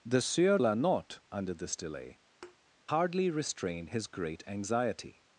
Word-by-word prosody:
The 125 +3 +3
Sieur 180 +10 +5
la 110 - +4
Notte, - - +1
under 95 -3 -4
this - - -4
delay, - - -10 0.7
hardly 180 +4 +2
restrain 95 - -3
his 105 +7 -4
great 80 -6 -7
anxiety. 100 +5 -2
115 Hz, 135 wpm, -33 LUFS, 95-155 Hz, 0.7 s, Sieur